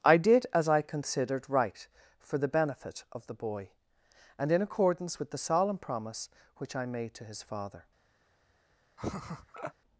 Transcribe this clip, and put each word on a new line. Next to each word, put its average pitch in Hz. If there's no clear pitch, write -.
I 156
did 226
as 160
I 151
considered 135
right 127
for -
the 135
benefit 151
of -
the 117
boy, 104
and 147
in 175
accordance 180
with 139
the 147
solemn 185
promise 110
which -
I 127
made 117
to -
his 107
father." 101